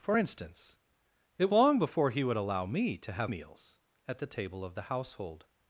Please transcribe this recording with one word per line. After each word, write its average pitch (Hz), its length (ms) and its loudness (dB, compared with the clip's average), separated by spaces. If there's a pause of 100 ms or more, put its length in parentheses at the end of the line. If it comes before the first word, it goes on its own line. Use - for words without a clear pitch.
For 208 160 2
instance, - 600 -4 (580)
it 190 140 2
long 262 260 8
before 151 320 2
he 131 140 0
would 120 140 2
allow 98 280 0
me 143 320 -2
to - 140 -10
have 104 200 -4
meals 78 560 -10 (260)
at 127 120 -8
the 143 60 -6
table 95 380 -8
of 92 120 -10
the 101 80 -6
household. 98 640 -8 (240)